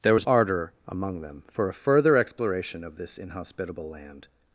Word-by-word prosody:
There 110 +1 +6
was 110 - +3
ardor 95 -9 +3 0.2
among 95 -2 -6
them 75 -2 -15
for - - -2
a - - -8
further 145 +6 +5
exploration 95 -8 -2
of 80 -2 -14
this 90 -1 -10
inhospitable 80 - -10
land. 75 -2 -18
95 Hz, 170 wpm, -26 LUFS, 80-110 Hz, 0.2 s, There